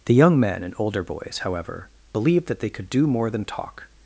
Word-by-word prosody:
The 120 - +5
young 155 +2 +8
men 100 -7 +1
and 90 +1 -9
older 105 -3 -2
boys, - - -8
however, 85 -2 -7 0.2
believed 165 +11 +2
that - - -4
they 110 - -3
could 100 -3 -12
do 135 +8 +3
more 115 -6 +1
than 110 -2 -5
talk. - - -10
110 Hz, 220 wpm, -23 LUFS, 100-130 Hz, 0.2 s, young